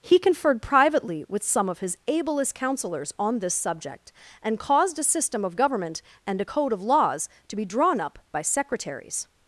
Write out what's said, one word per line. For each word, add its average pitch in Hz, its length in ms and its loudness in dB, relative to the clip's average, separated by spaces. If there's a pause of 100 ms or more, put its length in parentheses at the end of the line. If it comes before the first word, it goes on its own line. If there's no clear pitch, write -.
He - 160 6
conferred 311 440 2
privately 262 680 2
with 208 140 -4
some 196 260 2
of 175 100 -6
his 185 180 -4 (100)
ablest 294 480 0
counselors 214 640 -4
on 220 200 0
this 180 140 -2
subject, 160 580 -6 (300)
and - 180 -2
caused 311 380 2
a 311 60 -4
system 240 420 0
of 175 100 -6
government 196 460 0 (240)
and 196 160 -2
a 202 40 0
code 277 280 -2
of 196 100 -2
laws 196 460 2 (220)
to - 60 -8
be 214 100 -4
drawn 254 340 2
up 151 180 -6 (140)
by 151 100 -4
secretaries. - 880 -4 (180)